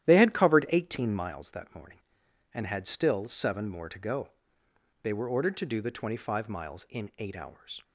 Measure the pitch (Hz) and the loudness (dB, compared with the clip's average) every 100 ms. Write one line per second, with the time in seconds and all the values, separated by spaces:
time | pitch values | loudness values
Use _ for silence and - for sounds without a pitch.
0 | - 175 226 - 180 151 - 175 170 - | 8 8 8 6 6 6 6 0 0 -2
1 | 117 101 90 73 - - 82 82 - - | 0 0 -4 -8 -12 -14 -14 -18 -18 -20
2 | _ _ _ _ _ 123 98 98 95 - | _ _ _ _ _ -8 -6 -4 -6 0
3 | 160 104 104 - 120 98 107 85 82 98 | 2 0 -4 -4 -4 -2 -6 -8 -10 -8
4 | 107 135 - _ _ _ _ _ _ _ | -6 -6 -8 _ _ _ _ _ _ _
5 | 113 104 120 127 175 190 156 113 110 - | -6 -4 -2 0 -2 -4 -4 -4 -4 -6
6 | 110 113 - 107 107 95 78 73 - 123 | -6 -6 -4 -4 -4 -8 -10 -12 -12 -10
7 | 101 - 104 95 67 65 - - - | -10 -10 -10 -10 -14 -16 -16 -16 -16